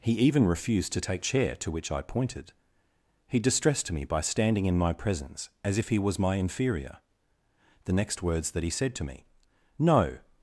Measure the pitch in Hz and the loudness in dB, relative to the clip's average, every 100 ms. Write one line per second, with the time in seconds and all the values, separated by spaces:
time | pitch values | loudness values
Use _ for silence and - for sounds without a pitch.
0 | 113 113 131 147 98 85 - 104 - - | 0 4 4 6 4 4 2 0 0 -4
1 | - 92 - 131 95 - - 80 - 71 | -4 -4 -2 0 0 -4 -6 -6 -4 -6
2 | - 120 127 71 - _ _ _ _ _ | -4 -4 -2 -6 -14 _ _ _ _ _
3 | _ _ _ 123 120 - 156 139 - 78 | _ _ _ 0 2 2 2 0 -4 -4
4 | 69 80 - - 110 104 95 90 85 85 | -2 -2 -2 0 2 2 2 2 2 0
5 | 107 85 69 - - _ 101 101 110 107 | -2 -4 -6 -14 -16 _ -2 -2 0 0
6 | 101 90 92 95 92 - 127 87 65 - | 0 0 0 2 -2 -2 -2 -2 -6 -16
7 | _ _ _ _ _ _ _ _ - 92 | _ _ _ _ _ _ _ _ -2 0
8 | 107 - 90 82 78 87 85 - 131 - | 0 -2 0 0 -2 -2 -4 -2 -4 -4
9 | 71 65 _ _ _ _ _ - 165 143 | -8 -8 _ _ _ _ _ 0 4 6
10 | 76 62 _ _ | 4 -2 _ _